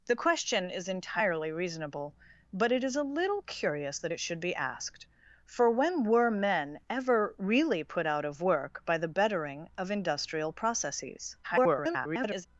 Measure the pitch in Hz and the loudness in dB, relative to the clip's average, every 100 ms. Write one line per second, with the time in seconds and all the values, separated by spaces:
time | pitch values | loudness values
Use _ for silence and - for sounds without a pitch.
0 | - 240 330 330 - 214 180 175 185 185 | 0 2 2 2 0 -2 -2 -6 -4 -6
1 | - - 208 165 156 160 180 160 151 147 | -4 0 2 2 -2 -2 -4 -4 -8 -6
2 | 147 - - - _ 185 233 254 262 262 | -8 -12 -20 -20 _ 0 2 2 0 -2
3 | 285 294 381 403 - - 190 147 143 143 | -2 -2 -2 -2 -6 -4 -2 -2 -4 -6
4 | 165 165 - 170 175 - 135 117 - - | -6 -6 -6 -4 -4 -4 -6 -6 -12 -12
5 | - _ - - _ - 240 233 311 359 | -20 _ -20 -20 _ 4 4 6 2 2
6 | 214 233 240 208 202 175 143 151 _ 240 | 4 6 6 4 2 2 0 -8 _ -2
7 | 262 233 208 - 190 240 320 185 147 - | 2 4 2 -2 2 2 4 0 0 -2
8 | 156 151 147 143 185 156 139 - - 165 | 0 0 -2 0 2 2 0 -8 0 0
9 | 165 156 214 185 151 139 214 - 185 208 | 0 2 2 2 -4 -8 -12 -8 -4 -2
10 | 175 147 - 160 156 - 226 233 147 - | 0 -2 -2 -2 -4 -2 -2 -2 -4 -6
11 | 135 - - - - 170 170 135 320 339 | -10 -12 -14 -12 0 4 4 4 0 -2
12 | 131 165 254 196 - | -2 -2 -2 -4 -8